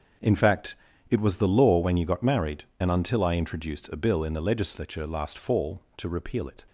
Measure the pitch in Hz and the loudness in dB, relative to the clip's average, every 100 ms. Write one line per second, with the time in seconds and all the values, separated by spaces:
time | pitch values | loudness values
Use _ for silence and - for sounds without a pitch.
0 | _ _ 117 101 110 98 - - _ _ | _ _ 2 4 4 2 -4 -16 _ _
1 | _ 113 107 92 98 104 131 85 87 87 | _ 2 2 2 2 6 6 4 2 0
2 | 85 87 120 135 76 73 - _ 90 90 | 0 0 0 0 -2 -6 -14 _ 0 0
3 | 87 117 87 85 80 82 78 73 - 76 | 0 0 2 0 -2 -4 -6 -8 -8 -4
4 | 113 87 78 78 85 113 95 - 76 82 | 0 0 -2 -2 -2 0 -2 -4 -10 -8
5 | 78 80 76 - - 117 76 87 _ - | -6 -6 -6 -8 -2 -2 -2 -8 _ -10
6 | 90 85 - 120 69 - - | -6 -6 -6 -8 -8 -12 -20